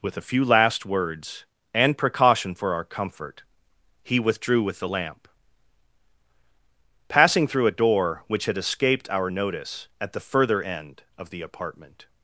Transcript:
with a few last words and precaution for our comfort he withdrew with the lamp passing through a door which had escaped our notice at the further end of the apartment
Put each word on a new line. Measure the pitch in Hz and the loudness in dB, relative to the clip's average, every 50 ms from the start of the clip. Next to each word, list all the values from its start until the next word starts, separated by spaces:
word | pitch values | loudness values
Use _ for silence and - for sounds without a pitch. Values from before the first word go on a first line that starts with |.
with | - 95 - | -6 -6 -8
a | - | -8
few | - - 127 131 135 | -8 -2 -2 0 4
last | 120 117 110 110 113 - - - | 6 6 6 6 4 2 -4 -6
words | 98 98 95 90 82 82 78 76 - - - - _ _ _ _ _ - | -4 -2 -2 -2 -2 -6 -12 -14 -16 -16 -18 -20 _ _ _ _ _ 0
and | 113 123 143 147 | 0 2 2 2
precaution | - - 131 - - 131 123 117 - - 95 90 | 0 -2 -4 2 4 4 6 6 4 0 -8 -6
for | - 101 95 87 | -4 -4 -2 -2
our | 82 82 | -2 -6
comfort | _ - - 101 92 _ - 78 69 - - - _ _ _ _ _ _ _ _ _ _ _ _ | _ -6 -6 -6 -6 _ -12 -14 -14 -14 -20 -20 _ _ _ _ _ _ _ _ _ _ _ _
he | - 123 123 | -2 -2 2
withdrew | 110 110 107 - - 120 123 120 107 | 2 0 0 0 0 2 2 2 2
with | 98 95 - | 0 -4 -4
the | 92 | -6
lamp | 90 95 95 85 80 76 _ _ _ _ _ _ _ _ _ _ _ _ _ _ _ _ _ _ _ _ _ _ _ _ _ _ _ _ _ _ _ _ _ _ _ _ _ _ _ | -4 -4 -4 -4 -6 -10 _ _ _ _ _ _ _ _ _ _ _ _ _ _ _ _ _ _ _ _ _ _ _ _ _ _ _ _ _ _ _ _ _ _ _ _ _ _ _
passing | - 143 156 175 - 185 156 - | 4 6 6 6 6 2 0 2
through | - 135 120 | 0 2 2
a | 110 | 2
door | 92 - 117 113 110 98 92 85 80 - - | 2 4 2 4 4 4 2 0 -2 -6 -6
which | _ 107 101 - | _ -4 -2 -2
had | - 98 | -2 -4
escaped | 95 90 - - _ 135 131 131 123 - - | -4 -4 -6 -2 _ 2 0 0 0 -2 -4
our | 98 95 92 92 | -4 -2 -2 -2
notice | 90 95 101 101 87 78 67 - - - - _ _ _ | -2 -4 -4 -4 -4 -8 -10 -12 -14 -14 -16 _ _ _
at | 104 101 | -10 -8
the | - 104 | -8 -10
further | - - - 135 131 113 107 98 | -10 -2 0 2 2 2 0 -2
end | 80 92 90 80 76 73 69 - _ _ _ | -2 -6 -8 -8 -10 -14 -20 -20 _ _ _
of | - 90 82 | -16 -16 -12
the | - 87 | -12 -12
apartment | 82 76 - - 90 82 - - 80 69 69 - - _ _ _ | -12 -12 -10 -10 -10 -10 -10 -14 -20 -20 _ -20 -20 _ _ _